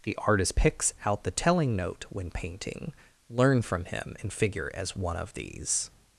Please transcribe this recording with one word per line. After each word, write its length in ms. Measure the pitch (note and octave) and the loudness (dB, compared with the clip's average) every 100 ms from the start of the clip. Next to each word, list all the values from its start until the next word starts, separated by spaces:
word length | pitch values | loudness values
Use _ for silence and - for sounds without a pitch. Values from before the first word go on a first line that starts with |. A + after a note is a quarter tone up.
The 140 | - - | -6 -2
artist 320 | - G#2 F2+ | 4 4 4
picks 380 | - D#3 - - - | 4 4 4 -4 -2
out 180 | G#2+ G#2 | -2 0
the 80 | A2 | -2
telling 440 | - E3+ F3+ C#3 | 0 2 4 2
note 300 | G2+ F2 - - | 0 -2 -6 -10
when 220 | G2+ F2+ | -8 -6
painting, 600 | - E2+ F#2 - - - - - _ _ | -6 -8 -8 -8 -8 -10 -12 -20 _ _
learn 340 | A#2+ C3 C3 | 4 6 6
from 220 | - F2+ | 2 -2
him 300 | F2+ - - - | -2 -6 -8 -8
and 120 | G#2 | -8
figure 400 | - G#2+ F#2+ C#2+ | 0 0 0 -6
as 220 | E2 F#2+ - | -6 -6 -4
one 200 | F2 E2+ | -4 -4
of 180 | E2+ | -6
these. 560 | - G1+ - - - - _ _ | -8 -10 -8 -2 -2 -4 _ _